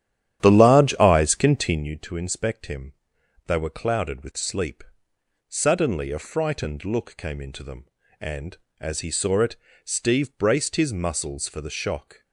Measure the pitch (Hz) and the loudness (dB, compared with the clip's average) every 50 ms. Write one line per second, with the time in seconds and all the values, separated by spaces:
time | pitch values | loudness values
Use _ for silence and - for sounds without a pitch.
0 | _ _ _ _ _ _ _ _ - 101 101 104 113 120 127 143 147 135 - - | _ _ _ _ _ _ _ _ 6 8 10 10 10 10 10 8 6 4 4 4
1 | 104 95 85 78 78 - - _ - 143 143 - - - 85 78 73 73 76 76 | 6 6 8 6 4 2 0 _ 2 2 2 2 0 -2 -2 -2 -2 -6 -8 -10
2 | - - 87 85 87 87 - - - 113 - _ - - 76 67 67 69 _ _ | -12 -10 -8 -8 -6 -8 -6 -6 -6 -6 -6 _ -12 -12 -10 -10 -12 -16 _ _
3 | _ _ _ _ _ _ _ _ _ - 87 82 80 80 _ - - 113 117 113 | _ _ _ _ _ _ _ _ _ -2 -2 -2 -2 -6 _ -6 -4 -2 -2 -2
4 | 90 76 69 64 71 - _ - - - - 98 90 71 - _ - - _ _ | -2 -6 -8 -10 -12 -14 _ -8 -10 -6 -4 -4 -4 -4 -6 _ -20 -20 _ _
5 | _ _ _ _ _ _ _ _ _ _ - - - 147 170 175 170 135 95 76 | _ _ _ _ _ _ _ _ _ _ -8 -2 0 0 2 2 0 -2 0 -4
6 | 69 69 69 76 - - - 156 160 151 147 - - 78 73 73 - 95 110 117 | -4 -6 -6 -8 -10 -6 -4 -4 -2 -2 -4 -4 -6 -8 -8 -8 -6 -4 -4 -4
7 | - - - - - 80 73 71 69 67 67 - 65 69 67 62 - _ _ _ | -6 -6 -18 -12 -10 -10 -8 -8 -10 -12 -14 -14 -14 -14 -14 -16 -18 _ _ _
8 | _ _ _ _ - 76 76 71 73 82 - _ _ _ _ _ - 80 78 - | _ _ _ _ -10 -8 -8 -8 -10 -12 -14 _ _ _ _ _ -8 -6 -6 -6
9 | - 82 - - - 95 95 101 117 117 - _ _ _ _ _ _ - - - | -6 -6 -6 -4 -2 0 2 2 0 0 -2 _ _ _ _ _ _ -8 -8 -4
10 | - 120 123 135 143 - _ _ 98 104 123 151 - - - - 160 143 107 90 | 0 0 0 0 0 -4 _ _ 0 2 2 0 -2 -4 -2 -2 -2 -2 -2 -4
11 | 87 87 78 - - 73 71 69 - - - 76 73 78 - - - 104 85 71 | -4 -2 -4 -4 -6 -6 -8 -8 -10 -10 -10 -10 -10 -10 -10 -6 -4 -4 -6 -6
12 | _ _ - _ _ _ | _ _ -20 _ _ _